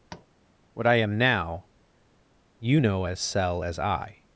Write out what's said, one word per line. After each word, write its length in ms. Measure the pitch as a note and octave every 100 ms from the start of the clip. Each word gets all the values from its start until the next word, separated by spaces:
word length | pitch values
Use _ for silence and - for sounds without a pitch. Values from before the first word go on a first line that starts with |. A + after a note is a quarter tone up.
| _ - _ _ _ _ _
What 140 | - A#2
I 80 | A#2+
am 220 | G#2+ G#2+
now, 500 | B2+ A2 E2+ E2+ - _ _ _ _ _ _ _ _ _
you 220 | A#2 D3+
know 280 | A#2 F#2+
as 160 | F2+ F#2
cell 440 | - G2+ F2+ F2
as 180 | F2 E2
I. 460 | F#2+ E2+ - - _